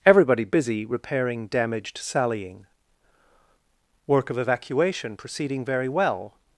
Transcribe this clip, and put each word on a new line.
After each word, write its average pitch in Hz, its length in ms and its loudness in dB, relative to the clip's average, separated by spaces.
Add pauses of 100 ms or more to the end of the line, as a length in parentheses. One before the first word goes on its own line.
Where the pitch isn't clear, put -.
Everybody 131 420 8
busy 117 380 0
repairing 120 600 -4
damaged 113 540 -4
sallying. 101 640 -4 (1400)
Work 139 240 2
of 120 80 -4
evacuation 127 760 -2
proceeding 131 520 -8
very 131 240 -2
well. 131 460 -2 (220)